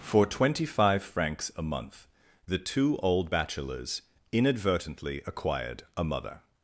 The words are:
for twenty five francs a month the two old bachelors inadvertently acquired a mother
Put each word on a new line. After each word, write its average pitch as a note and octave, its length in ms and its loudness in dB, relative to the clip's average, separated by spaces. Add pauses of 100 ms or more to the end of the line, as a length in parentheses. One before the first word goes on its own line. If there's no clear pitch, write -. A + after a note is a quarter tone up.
for G#3 240 6
twenty D3+ 400 0
five G2+ 380 4
francs - 520 -2
a E2+ 60 -6
month D2 460 -6 (380)
the F2+ 120 -2
two C#3 460 0
old F2+ 280 2
bachelors C#2 720 -4 (300)
inadvertently F#2+ 960 0
acquired B1 560 -4 (140)
a F2 60 0
mother C2 380 -4 (220)